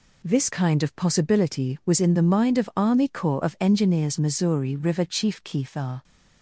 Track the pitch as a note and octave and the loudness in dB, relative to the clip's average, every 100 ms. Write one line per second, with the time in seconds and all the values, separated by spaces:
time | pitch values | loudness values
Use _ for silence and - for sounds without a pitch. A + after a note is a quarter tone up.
0 | _ _ E3 B3 - - F3+ D3+ D3 - | _ _ 0 0 0 0 2 2 0 -2
1 | F3+ F3+ D#3 G#3 E3+ - B2+ C3+ - E3+ | -2 0 0 0 0 -2 -6 -4 -2 2
2 | F3 F3 E3+ G3 A#3+ B3 G#3 - G#3 B3 | 2 4 4 2 2 0 -2 0 2 2
3 | C#4 - D#3+ C#3 E3 - F#3+ G3+ G3+ E3+ | 0 -2 -2 -2 -4 -2 2 2 2 2
4 | D3+ D3+ D3+ C#3+ F3 D3+ C3 C#3+ E3 E3+ | 0 0 -2 0 0 0 -2 -2 -2 -2
5 | F3 - G#3+ - - D3 C3+ D3 C3 C3 | -4 -2 -4 -4 -6 -6 -6 -8 -8 -8
6 | _ _ _ _ | _ _ _ _